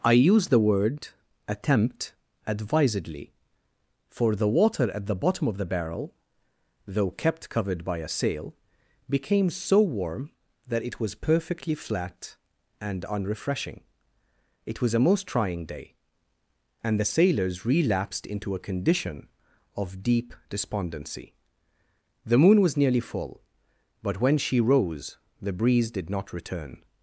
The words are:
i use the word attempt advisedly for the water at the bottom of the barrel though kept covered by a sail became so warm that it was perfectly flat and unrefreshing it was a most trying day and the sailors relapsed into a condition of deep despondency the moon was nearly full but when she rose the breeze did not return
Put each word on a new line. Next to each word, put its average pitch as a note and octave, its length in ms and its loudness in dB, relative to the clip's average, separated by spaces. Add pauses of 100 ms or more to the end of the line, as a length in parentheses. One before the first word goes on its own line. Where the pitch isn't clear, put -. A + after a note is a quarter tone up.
i A#2+ 100 6
use E3 340 6
the B2 120 4
word G#2+ 500 2 (380)
attempt - 640 0 (340)
advisedly G#2 880 -2 (720)
for A2+ 260 0
the G#2 120 0
water C#3 480 2
at G2+ 100 -6
the G2+ 100 -2
bottom C#3+ 320 -2
of G2 100 -4
the G2 80 -4
barrel F2 500 -6 (720)
though G2 240 0
kept - 380 -4
covered F#2+ 360 -4
by F2 140 -4
a D#2+ 80 -8
sail F#2 480 -4 (520)
became F3+ 440 0
so - 280 2
warm G#2+ 520 -2 (360)
that A#2 160 -2
it A#2+ 160 -8
was G#2+ 220 -4
perfectly E3 540 0
flat - 600 -6 (460)
and G2 240 -4
unrefreshing G#2 760 -4 (840)
it - 160 -6
was A2+ 140 2
a A2+ 40 4
most F3 280 4
trying F2+ 400 -2
day D2 260 -12 (880)
and A2 160 0
the G#2 60 0
sailors G#2 580 0
relapsed A2+ 640 0
into G2+ 300 -6
a F#2 100 -10
condition F#2 640 -2 (500)
of F#2+ 240 -6
deep A#2+ 320 0 (160)
despondency E2+ 840 -6 (880)
the A#2 140 4
moon G3+ 220 8
was E3+ 160 2
nearly C3 240 4
full E2 420 -8 (580)
but G2 200 -2
when C#3 160 4
she B2+ 240 0
rose G2+ 560 0 (240)
the F#2+ 120 -4
breeze A#2 380 2
did F2 180 -6
not G2 220 -4
return E2+ 540 -8 (180)